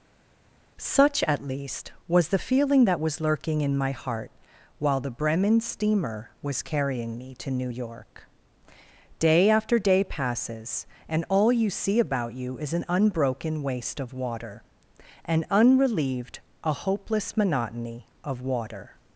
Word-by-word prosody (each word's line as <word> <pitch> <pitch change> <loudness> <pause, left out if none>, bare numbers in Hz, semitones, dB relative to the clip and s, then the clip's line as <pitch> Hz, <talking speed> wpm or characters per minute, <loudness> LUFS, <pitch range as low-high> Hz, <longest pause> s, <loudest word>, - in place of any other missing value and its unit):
Such, 285 +1 +4
at 145 -2 0
least, 135 0 -6
was 175 -1 +3
the 195 - +3
feeling 270 +5 +4
that 180 -5 +2
was 160 0 -2
lurking 155 0 0
in 140 -1 0
my 135 -1 0
heart 120 -4 -6 0.5
while 140 -2 +1
the 140 0 -5
Bremen 170 - +2
steamer 200 - -2
was 140 -3 -3
carrying 135 -6 -2
me 130 +2 -11
to 135 - -7
New 130 -1 -2
York. 120 -1 -10 0.9
Day 165 +5 +6
after 220 +2 +4
day 195 -2 +4
passes 120 - -4 0.2
and 160 +1 -1
all 200 +5 +4
you 230 -4 +2
see 200 +4 0
about 120 - -1
you 130 0 -6
is 150 -1 -5
an 170 - -1
unbroken 160 -6 +1
waste 130 0 -4
of 130 -1 -6
water, 115 -4 -7 0.6
an 160 -1 +1
unrelieved, 205 - +3 0.2
a 155 - +1
hopeless 200 +7 -2
monotony 120 - -2 0.2
of 135 -4 -5
water. 125 -4 -5
150 Hz, 140 wpm, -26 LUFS, 125-195 Hz, 0.9 s, Day